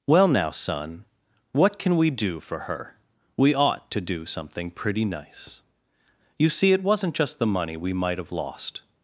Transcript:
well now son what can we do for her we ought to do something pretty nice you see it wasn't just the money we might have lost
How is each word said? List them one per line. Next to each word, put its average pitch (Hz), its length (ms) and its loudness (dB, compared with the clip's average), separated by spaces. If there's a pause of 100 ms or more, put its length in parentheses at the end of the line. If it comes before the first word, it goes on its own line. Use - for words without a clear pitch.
well 180 200 8
now 92 240 2
son 82 540 -6 (460)
what 190 260 2
can 180 180 0
we 160 140 2
do 104 300 -4
for 80 200 -8
her - 380 -10 (400)
we 139 160 4
ought 139 380 0
to 104 100 -2
do 85 240 -4
something 80 460 -8
pretty 107 340 -2
nice - 580 -8 (760)
you 156 100 4
see 190 240 4
it 190 100 4
wasn't 190 320 0
just - 240 -2
the 120 80 2
money 87 300 0
we 87 160 -4
might 90 260 -2
have 87 140 -10
lost 73 500 -8 (220)